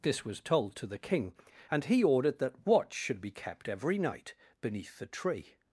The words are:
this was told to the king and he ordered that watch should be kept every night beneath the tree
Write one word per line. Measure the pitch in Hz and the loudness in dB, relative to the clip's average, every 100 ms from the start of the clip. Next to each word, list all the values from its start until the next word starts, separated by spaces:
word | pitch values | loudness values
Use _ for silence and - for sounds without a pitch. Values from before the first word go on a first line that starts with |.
this | 156 - | 0 -2
was | 117 98 | -4 -10
told | - 160 104 | 2 2 2
to | - 101 | -8 -10
the | 101 | -10
king | - 180 92 - - - - | -2 -2 -2 -10 -20 -20 -2
and | 151 | -2
he | 139 247 | 2 4
ordered | 190 131 143 143 | 6 6 4 0
that | 131 - | -4 -4
watch | 190 214 - | 4 4 4
should | - - 92 | -8 -6 -6
be | 101 | -6
kept | - - 85 - | -8 -10 -8 -8
every | 98 139 202 | -4 -2 0
night | 160 76 - - _ _ | 0 -4 -14 -20 _ _
beneath | 117 104 - - | -6 -6 -8 -14
the | - | -12
tree | - 185 113 - _ _ | -6 -4 -4 -10 _ _